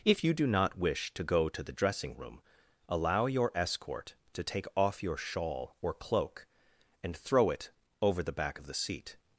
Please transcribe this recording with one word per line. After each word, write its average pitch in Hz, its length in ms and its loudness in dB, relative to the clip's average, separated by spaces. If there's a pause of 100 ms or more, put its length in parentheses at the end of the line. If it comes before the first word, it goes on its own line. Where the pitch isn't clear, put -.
If 214 200 4
you 165 100 4
do 156 140 2
not 95 320 2
wish 82 340 0
to - 100 -6
go 80 240 4
to - 140 -6
the 76 100 -8
dressing 73 460 -2
room, 60 240 -14 (480)
allow 87 380 2
your 131 260 2
escort - 640 -4 (180)
to - 80 -4
take - 240 -4 (100)
off 98 280 2
your 82 140 -2
shawl 71 640 -6
or 85 140 -2
cloak, - 540 -2 (560)
and 85 120 -4
throw 120 360 4
it - 180 -6 (320)
over 92 220 2
the 76 80 -2
back 73 280 -4
of 69 80 -16
the 69 80 -10
seat. - 440 -6 (220)